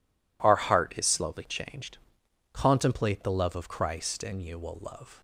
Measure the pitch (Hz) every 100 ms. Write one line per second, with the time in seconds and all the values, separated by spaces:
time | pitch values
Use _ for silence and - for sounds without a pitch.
0 | _ _ _ _ 107 104 - 95 82 -
1 | - - 82 - - - - - - -
2 | _ _ _ _ _ - 135 135 139 -
3 | 107 98 101 95 90 90 - - 85 82
4 | - - 107 95 85 85 82 82 - -
5 | 131 -